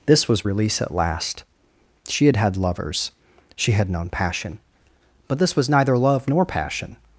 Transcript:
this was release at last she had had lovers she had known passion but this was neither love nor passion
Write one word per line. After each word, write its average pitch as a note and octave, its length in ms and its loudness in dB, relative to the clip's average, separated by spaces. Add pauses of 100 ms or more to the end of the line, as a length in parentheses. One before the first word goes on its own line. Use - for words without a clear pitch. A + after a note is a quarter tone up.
this D3 200 6
was G#2+ 200 0
release G#2 360 0
at - 120 -4
last E2 500 -2 (640)
she - 200 2
had C3 100 4
had G2+ 200 0
lovers F2 540 -4 (440)
she - 160 -2
had G#2 180 2
known F2 200 -4
passion F2 500 -6 (680)
but C#3 120 -4
this F3+ 180 0
was C3+ 120 0
neither C3+ 280 4
love C3 300 2
nor D#3+ 180 2
passion - 520 -6 (220)